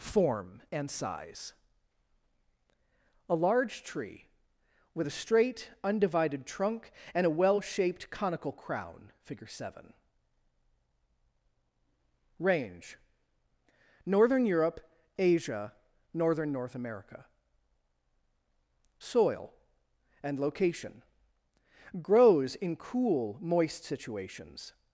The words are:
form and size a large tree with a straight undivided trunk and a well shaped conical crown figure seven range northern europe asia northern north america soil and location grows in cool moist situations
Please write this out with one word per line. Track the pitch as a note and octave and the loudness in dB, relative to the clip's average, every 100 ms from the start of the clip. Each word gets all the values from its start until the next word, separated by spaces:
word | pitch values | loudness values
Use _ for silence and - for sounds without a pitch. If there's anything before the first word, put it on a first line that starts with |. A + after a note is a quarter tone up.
form | - G#3+ E3 A2 F2+ F#2 - | 0 2 2 0 -6 -16 -10
and | D#3 C#3+ | -8 -6
size | - A2+ D#2 E2 - - _ _ _ _ _ _ _ _ _ _ _ _ _ _ _ _ _ - | -6 -6 -8 -12 -14 -16 _ _ _ _ _ _ _ _ _ _ _ _ _ _ _ _ _ -2
a | |
large | E3+ F3 B3 B3 - | 2 4 4 0 -6
tree | - D#3 G2+ D#2+ _ _ _ _ _ _ _ | -10 -8 -8 -12 _ _ _ _ _ _ _
with | D#3+ C#3+ | -6 -6
a | - | -6
straight | - A3+ B3+ A#3+ - - | 2 4 4 -2 -16 -6
undivided | G3 G#3+ F#3+ E3 D#3+ C#3 B2+ | -2 2 2 2 0 -2 -8
trunk | - G3 A3+ - - - | -4 -2 -2 -12 -20 -4
and | E3+ F3+ | 2 2
a | D#3 | 4
well | F#3 G3+ | 4 4
shaped | - - F3+ F3+ - | 0 0 0 -2 -12
conical | - G3 E3 D3 | -4 -4 -2 -6
crown | - - B2+ E2+ E2+ - _ | -10 -8 -8 -8 -16 -20 _
figure | - A#2+ A2+ | -14 -14 -12
seven | - G#2+ - E2 - _ _ _ _ _ _ _ _ _ _ _ _ _ _ _ _ _ _ _ _ _ _ _ _ | -12 -12 -12 -20 -20 _ _ _ _ _ _ _ _ _ _ _ _ _ _ _ _ _ _ _ _ _ _ _ _
range | F3+ E3+ A2 F2 - - _ _ _ _ _ _ _ _ _ _ - | 2 2 0 -10 -18 -20 _ _ _ _ _ _ _ _ _ _ 0
northern | G3 A#3 C4 A#3 | 4 6 4 4
europe | E3+ E3 - _ _ _ - | 4 2 -2 _ _ _ 0
asia | F3+ E3+ D3+ G#2+ G#2 _ _ _ _ | 4 4 2 -6 -8 _ _ _ _
northern | E3 E3 D#3+ D3+ | 0 0 0 -2
north | C3+ B2 B2+ | -4 -6 -8
america | A#2+ G#2 - - - _ _ _ _ _ _ _ _ _ _ _ _ _ _ _ _ _ | -10 -10 -14 -20 -20 _ _ _ _ _ _ _ _ _ _ _ _ _ _ _ _ _
soil | - A#3+ F#3 F2+ F#2+ _ _ _ _ _ _ _ | -2 2 2 2 -10 _ _ _ _ _ _ _
and | C#3+ C#3 | -6 -2
location | C#3+ - F#3 D#3+ - A#2 _ _ _ _ _ _ _ _ - F#3 | -2 0 0 0 -14 -16 _ _ _ _ _ _ _ _ -14 -12
grows | D#3 G#3+ B3 D#3+ C3 - | 4 8 8 8 2 -4
in | F3+ D#3+ | -6 -6
cool | - B3 B3 D3 A2 A2 | -6 -2 2 0 -2 -6
moist | E3+ E3+ D#3+ - | 0 2 0 -4
situations | - C#3+ - G#2 F#2+ - D#2 C#2 - _ _ | -8 -8 -6 -8 -8 -12 -16 -16 -18 _ _